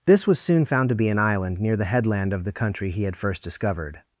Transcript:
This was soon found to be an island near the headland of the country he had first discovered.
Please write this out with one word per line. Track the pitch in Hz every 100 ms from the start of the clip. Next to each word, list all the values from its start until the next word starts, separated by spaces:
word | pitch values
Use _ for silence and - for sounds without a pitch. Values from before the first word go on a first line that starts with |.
| -
This | 196
was | 208 180
soon | - 165
found | 151 131 127
to |
be | 113 110
an | 104
island | 107 101 92 92
near | 110 107
the |
headland | 95 123 110 104 98
of | 95
the | 92
country | - 110 98 98
he | 90
had | 98
first | 92 101 92
discovered. | 85 - 107 85 76 78 _ _